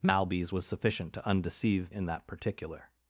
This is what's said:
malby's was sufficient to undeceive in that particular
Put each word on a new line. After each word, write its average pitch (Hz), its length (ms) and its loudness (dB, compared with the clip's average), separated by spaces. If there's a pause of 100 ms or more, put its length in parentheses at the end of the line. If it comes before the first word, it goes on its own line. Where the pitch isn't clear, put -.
malby's 92 480 2
was 92 160 -2
sufficient - 480 -2
to - 140 -6
undeceive 95 680 2
in 98 140 -2
that 82 200 -4
particular - 640 -6 (180)